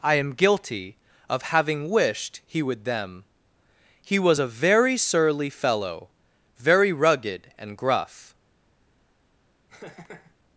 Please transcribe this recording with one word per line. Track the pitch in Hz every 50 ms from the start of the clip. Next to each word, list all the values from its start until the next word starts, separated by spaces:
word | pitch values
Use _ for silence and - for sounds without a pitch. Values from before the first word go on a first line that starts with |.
| -
I | 147 151
am | 143 143 143 135
guilty | - 180 196 208 190 - - 120 101 92 95 - _ _ _ _ _ _ -
of | 127 131 -
having | - 165 165 151 151 156 147 147 160
wished | 208 220 160 117 104 - - - - - _
he | _ - 160
would | 147 131 123 110 104
them. | 123 120 110 101 92 92 90 101 _ _ _ _ _ _ _ _ _ _ _ _ _ _ _ _
He | - 196 196
was | 185 175 160
a | 143 139
very | 123 113 113 147 180 208 226 247 262 262
surly | 233 - - - 170 160 156 147 143 147 143
fellow, | - - - 131 113 107 98 92 85 80 - _ _ _ _ _ _ _ _ _ _
very | _ 117 151 175 190 202 202
rugged | 175 135 147 165 156 131 110 104 92 87 - - _
and | - 107 104 104
gruff. | - 127 131 123 98 78 - - - - - _ _ _ _ _ _ _ _ _ _ _ _ _ _ _ _ _ _ _ _ _ _ _ _ _ _ _ _ - - 208 165 - - 165 _ 196 165 _ _ _ _ _ _ _